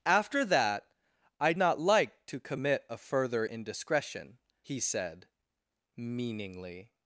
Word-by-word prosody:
"After 210 Hz, +9 st, +4 dB
that 105 Hz, -, +2 dB, 0.5 s
I 160 Hz, -, +5 dB
not 175 Hz, -5 st, +4 dB
like 200 Hz, +8 st, +3 dB
to 140 Hz, -, -9 dB
commit 135 Hz, 0 st, -1 dB
a 115 Hz, -, -8 dB
further 125 Hz, -3 st, -1 dB
indiscretion," 110 Hz, -1 st, -4 dB, 0.2 s
he -, -, -8 dB
said, -, -, -2 dB, 0.7 s
meaningly. 105 Hz, -5 st, -8 dB
120 Hz, 110 wpm, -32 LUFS, 110-160 Hz, 0.7 s, I